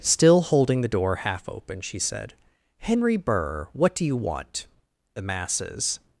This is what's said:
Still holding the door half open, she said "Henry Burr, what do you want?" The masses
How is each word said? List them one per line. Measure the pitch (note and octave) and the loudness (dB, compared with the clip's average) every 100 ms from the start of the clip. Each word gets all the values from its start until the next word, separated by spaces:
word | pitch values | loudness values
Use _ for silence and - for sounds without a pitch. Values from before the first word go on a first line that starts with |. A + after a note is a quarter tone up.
Still | - - D#3+ F3 | 0 6 8 8
holding | E3 D3 C3 B2+ | 6 2 4 2
the | A#2+ | 0
door | G2+ F#2+ F#2 | 0 0 -2
half | G#2+ F#2+ - | -4 -6 -10
open, | - - F#2+ | -14 -12 -10
she | - G2 | -10 -6
said | - G#2 G#2+ - _ _ _ _ | -6 -6 -10 -16 _ _ _ _
"Henry | - A#3 A#3 A3 | -2 0 2 0
Burr, | D3+ G2+ D2 D2+ D#2 | 0 0 -2 -6 -10
what | B2+ F3+ | 0 0
do | - | 2
you | D#3+ | -2
want?" | B2 G2 C#2 C#2 - - _ _ _ _ | -2 -4 -6 -8 -14 -14 _ _ _ _
The | - | -10
masses | G2 F#2+ F2+ - E2+ - - - _ _ | -6 -6 -4 -4 -6 -6 -6 -6 _ _